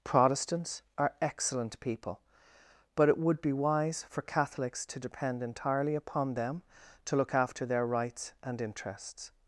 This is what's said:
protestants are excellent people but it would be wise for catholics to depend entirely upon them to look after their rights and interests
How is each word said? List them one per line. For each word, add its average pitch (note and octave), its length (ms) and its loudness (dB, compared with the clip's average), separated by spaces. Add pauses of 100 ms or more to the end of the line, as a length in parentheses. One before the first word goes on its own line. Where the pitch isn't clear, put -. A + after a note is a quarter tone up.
protestants C#3 760 2 (160)
are C#3+ 240 0
excellent B2+ 580 -4
people - 420 -6 (760)
but D3 140 8
it - 80 6
would E3 240 2
be C#3+ 120 2
wise D3+ 560 0
for - 140 -6
catholics - 640 -2
to - 120 -12
depend B2+ 440 -4
entirely C#3 520 -2
upon C#3 400 -2
them B2+ 280 -4 (420)
to D3 120 0
look C#3 180 2
after B2+ 320 2
their A#2+ 200 2
rights A#2+ 460 -2 (100)
and B2 180 -6
interests - 720 -8 (160)